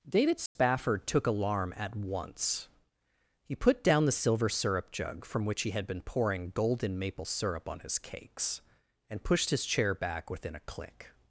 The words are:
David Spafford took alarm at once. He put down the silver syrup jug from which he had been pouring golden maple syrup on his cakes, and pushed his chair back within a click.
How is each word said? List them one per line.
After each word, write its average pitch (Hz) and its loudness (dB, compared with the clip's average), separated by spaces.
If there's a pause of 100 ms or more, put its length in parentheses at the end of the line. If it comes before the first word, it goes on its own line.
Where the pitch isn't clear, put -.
David 269 4
Spafford 123 2
took - 2
alarm 101 0
at 104 -6
once. - -4 (760)
He - -6
put - 4
down 156 6
the 139 4
silver 113 2
syrup 95 0
jug 82 -6
from 107 -2
which 104 0
he 110 -2
had 101 -2
been 90 -6
pouring 95 -2
golden 110 0
maple 95 -4
syrup 85 -4
on 80 -8
his - -4
cakes, - -8 (500)
and 107 -6
pushed - 2
his 143 2
chair 104 2
back 85 -4
within 82 -6
a 78 -10
click. - -12 (200)